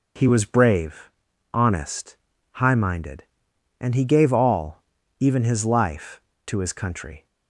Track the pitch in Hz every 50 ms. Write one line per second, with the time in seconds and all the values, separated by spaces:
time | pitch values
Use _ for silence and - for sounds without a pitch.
0 | _ _ _ - 135 123 123 113 101 _ - 123 123 120 104 87 80 76 - -
1 | - _ _ _ _ _ _ _ _ _ - 117 120 117 101 80 71 - - -
2 | - - - _ _ _ _ _ _ _ _ - 127 131 131 117 104 92 87 85
3 | 78 73 67 - _ _ _ _ _ _ _ _ _ _ _ _ 120 123 120 131
4 | 131 123 151 151 156 135 127 117 127 127 107 87 78 80 - _ _ _ _ _
5 | _ _ _ _ 131 139 131 131 117 120 120 104 107 110 117 120 107 85 76 76
6 | - - - _ _ _ _ _ _ - - 101 92 87 - - - 92 85 -
7 | - 64 69 71 _ _ _ _ _